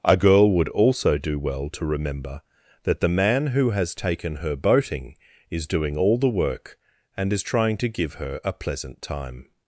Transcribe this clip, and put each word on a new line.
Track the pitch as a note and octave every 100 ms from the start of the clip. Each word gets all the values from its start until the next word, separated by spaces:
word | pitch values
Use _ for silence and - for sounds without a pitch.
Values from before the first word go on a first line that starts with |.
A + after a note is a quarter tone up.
A | G2 F#2
girl | G2 G2 G#2
would | F2+ E2
also | - A#2 B2+ F2 D2
do | D#2 D2
well | C#2 C2+ C#2+
to | -
remember | D#2 D2 D2 C#2 C2 C2+ _ _ _ _
that | - D#2+
the | F2
man | F2 G2+ B2+ D3+
who | B2+ B2+
has | G2+ F2
taken | - F#2+ F2 E2+ D2+
her | E2
boating | C#2+ G2 C3 - C#2+ B1 - _ _ _
is | E2 D#2
doing | E2+ D2+
all | D2 F#2+ A#2+
the | C3
work | G#2 D2 B1+ - - _ _ _
and | - G2
is | G2+
trying | - A#2+ A2 G#2+
to | A#2+
give | A2 D#2
her | - C#2 C#2
a | F#2+
pleasant | - - C#2+ C2+ -
time. | - D2 C2+ B1 - _